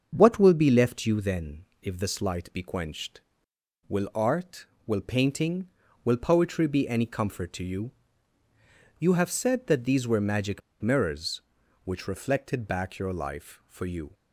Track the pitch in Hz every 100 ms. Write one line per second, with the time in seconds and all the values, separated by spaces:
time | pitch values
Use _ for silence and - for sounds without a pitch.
0 | _ - 220 226 196 160 151 120 120 -
1 | 110 107 101 92 78 76 - _ 98 90
2 | 95 - 98 87 - 92 87 95 80 -
3 | - - _ _ _ _ _ _ _ 101
4 | 101 110 110 165 180 - - _ - 101
5 | - 123 135 - 160 180 190 _ _ _
6 | 117 120 - 170 170 - 160 143 131 117
7 | 113 - 104 - 90 - 90 92 120 _
8 | _ _ _ _ _ _ _ _ _ _
9 | 170 175 175 - 247 254 - 147 117 135
10 | 120 110 101 104 98 95 _ _ 107 139
11 | 90 73 82 - _ _ _ _ - 92
12 | - 95 - 135 - 135 104 92 95 -
13 | 95 90 71 71 - - _ - 92 87
14 | 71 _ _